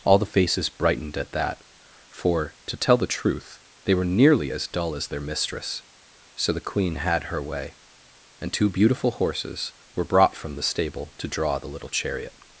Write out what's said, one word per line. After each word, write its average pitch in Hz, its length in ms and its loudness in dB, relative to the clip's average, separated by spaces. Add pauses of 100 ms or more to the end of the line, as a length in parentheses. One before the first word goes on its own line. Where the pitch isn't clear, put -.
All 98 140 8
the 101 80 2
faces 92 440 0
brightened 76 460 -2
at - 180 -6
that, 76 280 -4 (480)
for, 82 460 -2 (100)
to - 120 -8
tell 127 200 4
the 107 100 0
truth, - 520 -2 (260)
they 98 80 4
were 92 120 2
nearly 95 460 4
as 76 160 -6
dull 85 280 -4
as 71 120 -6
their 73 140 -6
mistress; - 640 -6 (520)
so - 160 -2
the 80 80 -2
queen 92 360 -2
had 82 300 -2
her 82 160 -4
way, 71 340 -8 (640)
and - 120 -6
two 104 180 2
beautiful 110 420 2
horses - 640 -4 (200)
were 90 120 -2
brought 95 300 6
from 76 200 -8
the 71 80 -6
stable 73 560 -4
to - 80 -6
draw 73 320 -2
the 67 100 -10
little 71 200 -10
chariot. 65 440 -6 (260)